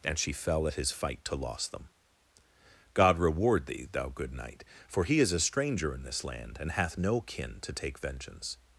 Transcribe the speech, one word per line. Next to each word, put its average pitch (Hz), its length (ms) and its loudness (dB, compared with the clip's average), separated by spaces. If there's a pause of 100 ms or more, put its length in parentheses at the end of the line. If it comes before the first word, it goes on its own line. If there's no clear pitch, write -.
And 78 140 0
she - 160 0
fell 80 340 2
at 76 80 0
his 71 180 -2
fight 67 340 -4
to 76 100 -2
loss 62 320 -4
them. - 220 -12 (1040)
God 92 240 8
reward 85 480 4
thee, 64 240 -8
thou 65 200 -4
good 65 220 -6
knight, 60 320 -10 (240)
for 92 160 2
he 151 160 4
is 101 120 6
a 87 80 2
stranger 101 540 0
in 65 100 -8
this 64 200 -6
land, 58 360 -8
and 78 120 -2
hath 87 260 0
no 104 240 2
kin 58 400 -8
to - 100 -8
take 69 260 -6
vengeance. - 600 -8 (200)